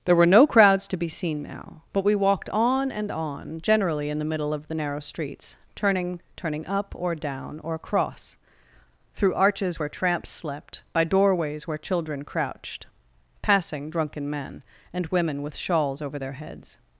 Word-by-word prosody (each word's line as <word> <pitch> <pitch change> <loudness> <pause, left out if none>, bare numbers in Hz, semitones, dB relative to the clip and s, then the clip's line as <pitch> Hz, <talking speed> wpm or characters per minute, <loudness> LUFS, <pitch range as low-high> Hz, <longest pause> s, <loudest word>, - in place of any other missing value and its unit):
There 180 - +6
were 170 0 +7
no 210 - +9
crowds 200 -6 +7
to 185 - -2
be 170 0 -3
seen 155 -3 -3
now, 155 - -13
but 195 0 0
we 210 0 +5
walked 200 -1 +2
on 260 +5 +2
and 210 -1 -4
on 160 0 -6
generally 170 -8 +2
in 150 0 -2
the - - -3
middle 150 -1 -2
of 150 0 -7
the 160 - -5
narrow 145 -2 -3
streets, 145 -1 -5 0.2
turning 180 -3 0 0.2
turning 155 -2 -5
up 200 +1 -2
or 175 -1 -2
down 150 0 -7
or 165 0 -3
across, 160 - -3 0.8
through 190 -3 +2
arches 195 -3 +2
where 150 -2 -2
tramps 175 +3 -1
slept, 150 -2 -4
by 165 -1 +3
doorways 175 -5 +2
where 155 -2 -4
children 155 -5 -3
crouched; - - -5 0.5
passing 155 -7 +2
drunken 150 -3 -3
men, 145 -2 -7 0.3
and 180 0 -3
women 160 -5 0
with 145 0 -7
shawls 150 -5 0
over 145 0 -5
their 135 +1 -6
heads. 155 +3 -11
165 Hz, 175 wpm, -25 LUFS, 150-195 Hz, 0.8 s, no